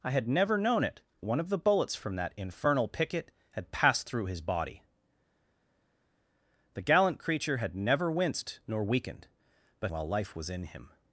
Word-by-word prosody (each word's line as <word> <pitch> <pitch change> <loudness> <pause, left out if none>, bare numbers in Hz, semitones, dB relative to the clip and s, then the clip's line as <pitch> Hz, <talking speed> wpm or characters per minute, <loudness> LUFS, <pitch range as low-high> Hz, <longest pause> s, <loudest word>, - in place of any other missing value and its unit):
I 130 - -2
had 130 -4 +1
never 195 - +3
known 225 +2 +3
it, - - -3 0.2
one 115 +8 0
of 165 +3 -5
the 200 - +1
bullets 205 +3 +3
from 100 -3 -7
that 90 -1 -4
infernal 110 +6 +1
picket 165 +1 -3 0.2
had - - -9
passed - - +4
through 115 -5 -3
his 90 -3 -6
body. 80 - -4 1.9
The 100 - -7
gallant 185 - +5
creature 155 -3 -1
had 115 -6 -4
never 140 - +2
winced 170 -2 -1
nor 110 -1 -2
weakened, 120 +5 -2 0.5
but - - -3
while 80 -1 -5
life 100 +2 -3
was 80 +2 -6
in 90 0 -6
him. - - -15
125 Hz, 175 wpm, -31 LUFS, -, 1.9 s, gallant